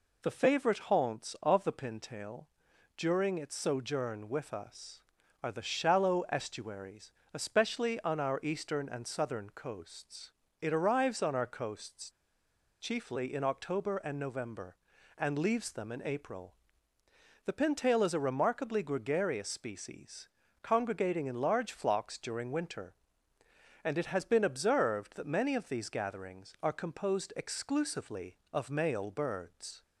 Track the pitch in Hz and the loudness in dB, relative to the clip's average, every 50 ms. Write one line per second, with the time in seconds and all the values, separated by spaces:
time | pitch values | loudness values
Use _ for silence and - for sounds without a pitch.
0 | _ _ _ _ - 160 - - - 262 285 277 - 240 202 - - - 202 170 | _ _ _ _ -4 -4 0 4 6 6 6 6 4 2 0 0 2 4 4 4
1 | 135 120 110 110 - - - - - 151 180 190 - 165 - - 139 120 113 110 | 4 2 0 -4 -8 -12 -12 0 4 4 4 6 4 0 -4 -2 -8 -6 -6 -8
2 | - - 120 104 101 104 117 123 156 _ _ _ _ _ _ _ _ _ _ - | -10 -10 -10 -10 -8 -10 -10 -12 -16 _ _ _ _ _ _ _ _ _ _ -2
3 | 165 165 175 185 196 196 185 165 143 - - - - 175 143 131 123 113 147 135 | 2 2 4 4 4 2 0 -2 -4 -6 -8 -2 0 0 0 0 0 -2 -2 0
4 | 127 117 110 107 107 104 123 151 143 - - 104 101 - - - - - - - | 0 -2 -4 -6 -4 -2 -2 -2 -2 -4 -8 -8 -8 -10 -16 -16 -16 -16 -16 -20
5 | _ _ _ _ _ _ _ _ - 120 101 113 107 - - - - 165 180 190 | _ _ _ _ _ _ _ _ -6 -4 -4 -4 -4 -4 -4 4 6 6 6 8
6 | 196 185 180 180 - - - 143 - - - - 120 110 101 98 98 95 104 107 | 6 4 4 2 2 0 -2 -2 -2 -4 -8 -8 -8 -8 -6 -8 -8 -10 -12 -16
7 | - - _ _ _ _ - 151 - - _ 214 220 - - - 240 233 226 226 | -20 -20 _ _ _ _ -8 -8 -8 4 _ 4 4 4 0 -2 -2 -2 -2 -2
8 | - 165 156 147 143 135 135 - - 151 160 147 - - 156 147 139 - - 120 | 0 0 0 2 0 0 0 0 0 -2 -2 -4 -4 -4 -4 -4 -2 -4 -8 -8
9 | 120 - - - 156 139 131 110 101 104 _ - - 139 110 92 82 - - - | -8 -6 -2 -2 0 0 -2 -6 -6 -10 _ -10 -8 -8 -8 -8 -10 -14 -16 -18
10 | - _ - - - - _ _ _ _ _ _ - 160 156 160 170 202 240 262 | -18 _ -16 -16 -16 -18 _ _ _ _ _ _ -2 0 0 2 4 4 4 4
11 | 262 262 220 - 190 160 139 127 123 117 - - 127 107 104 - - - _ - | 2 2 2 0 0 2 2 0 0 -2 -2 -4 -4 -4 -4 -8 -12 -16 _ -14
12 | - - _ _ _ _ _ _ _ _ _ _ _ _ _ _ - - 233 240 | -16 -16 _ _ _ _ _ _ _ _ _ _ _ _ _ _ -6 -4 -4 -4
13 | - - 123 131 127 131 135 139 139 135 135 - - - 180 202 190 202 196 190 | -4 -4 -4 -2 -2 -2 -2 0 2 0 0 0 -4 -2 -2 -2 0 -2 -4 -2
14 | - 151 143 143 139 135 117 131 123 117 110 107 95 90 - _ _ _ _ _ | -2 -4 -4 -2 -4 -4 -2 -4 -4 -4 -6 -8 -10 -10 -12 _ _ _ _ _
15 | - - - - 151 147 147 147 160 208 233 233 - - - 123 107 110 117 139 | -20 -20 -6 -2 0 0 2 2 4 4 2 2 0 -4 -6 -6 -6 -6 -6 -4
16 | - - 139 143 - - 113 92 90 98 _ _ _ _ _ _ _ _ _ _ | -2 -2 -2 -4 -4 -8 -10 -10 -10 -12 _ _ _ _ _ _ _ _ _ _
17 | _ _ _ _ - - - _ _ - - - 277 311 285 - - 254 240 226 | _ _ _ _ -20 -20 -20 _ _ -8 0 2 2 2 2 2 4 4 6 6
18 | 208 175 170 156 139 131 131 135 156 220 240 - 277 220 226 214 175 143 139 131 | 4 4 2 2 0 0 2 4 2 2 2 0 -4 -2 -2 -2 0 0 -2 -2
19 | 107 127 147 170 202 185 135 104 98 - - - - 113 98 - - - - - | 0 0 0 2 2 0 -2 -2 -4 -6 -8 -8 -8 -10 -8 -8 -12 -14 -14 -16
20 | - - - - - _ _ _ _ _ _ _ - - 226 233 247 233 214 - | -16 -16 -16 -16 -18 _ _ _ _ _ _ _ 0 2 4 4 4 0 0 0
21 | 196 180 175 170 143 131 123 120 131 160 208 240 233 - - - - 123 104 107 | 2 2 2 0 0 -2 -2 0 2 2 2 2 0 -4 -10 0 2 4 4 4
22 | - - - - - 123 113 117 120 123 135 165 175 165 - - 92 90 _ _ | 2 -4 -12 -10 -6 -6 -4 -4 -4 -2 -4 -4 -4 -4 -8 -12 -12 -12 _ _
23 | _ _ _ _ _ _ _ _ _ _ _ _ - - - - _ 160 147 165 | _ _ _ _ _ _ _ _ _ _ _ _ -20 -20 -20 -4 _ 0 0 0
24 | 165 - 165 185 - - 233 226 202 170 131 131 151 214 269 277 165 117 107 104 | -2 0 0 0 4 6 6 6 6 4 0 2 4 4 6 6 6 4 2 0
25 | 104 - - - - - 147 190 247 285 277 247 180 - 139 117 104 - - 120 | -2 -6 -12 -10 -4 0 0 2 2 2 0 0 0 -2 -4 -2 -2 -2 -2 -2
26 | 104 98 101 98 95 92 92 95 95 - - _ - 156 147 - - 170 - - | -2 -2 -4 -6 -10 -10 -12 -14 -16 -18 -12 _ -2 -2 -2 -2 -6 -8 -6 -2
27 | - 196 190 196 180 - - - - - - - - - 277 294 294 294 - - | 0 0 0 0 -2 -4 -8 -10 -8 -8 -8 -8 -4 0 0 0 0 0 -4 -6
28 | - - 110 95 90 92 - _ _ _ - 147 127 - 139 147 165 165 123 101 | -6 -6 -8 -8 -8 -10 -12 _ _ _ -2 -2 -2 0 0 2 2 2 2 0
29 | 98 104 101 - 147 131 107 92 87 - _ _ - - - - _ _ _ _ | -2 -4 -2 -2 -2 0 -2 -4 -6 -10 _ _ -14 -14 -14 -14 _ _ _ _